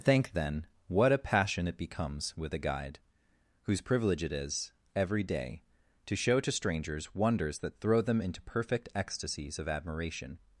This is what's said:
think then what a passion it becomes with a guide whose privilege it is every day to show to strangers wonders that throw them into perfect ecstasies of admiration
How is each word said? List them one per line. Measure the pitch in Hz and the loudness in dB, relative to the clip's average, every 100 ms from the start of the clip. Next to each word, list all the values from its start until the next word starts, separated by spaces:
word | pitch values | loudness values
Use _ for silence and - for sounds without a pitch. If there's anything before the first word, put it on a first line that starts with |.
think | - 135 127 | 6 4 4
then | 85 73 76 82 _ - | -2 0 -2 -6 _ 0
what | 90 127 | 4 6
a | 135 | 4
passion | - 104 98 - 87 | 4 4 4 0 -2
it | 85 | -2
becomes | 85 - 76 73 - | -8 -4 -4 -4 -8
with | - 78 | -6 -6
a | 78 | -2
guide | 73 69 69 73 _ _ _ _ _ _ | -2 -2 -6 -12 _ _ _ _ _ _
whose | - 98 | -2 -2
privilege | - 127 110 82 | 2 2 2 2
it | 82 | 0
is | 71 71 - - _ _ | -2 -4 -6 -8 _ _
every | 98 90 104 | -2 0 0
day | 92 76 64 85 _ _ _ _ - | 0 -2 -4 -10 _ _ _ _ -6
to | |
show | 101 - 127 | 0 2 2
to | 139 | 2
strangers | - 101 80 78 78 - | -2 -2 -2 -2 -6 -6
wonders | 92 110 110 78 71 | 0 2 2 0 -4
that | 82 _ | -8 _
throw | 104 113 | 2 4
them | 113 113 | 4 0
into | 92 - | 0 -6
perfect | - 117 113 120 - | -4 -4 -2 -4 -2
ecstasies | 101 95 - 85 - 73 - | -6 -4 -6 -6 -6 -6 -6
of | 78 | -4
admiration | 76 82 80 82 - 67 71 _ _ | -4 -4 -4 -4 -6 -10 -12 _ _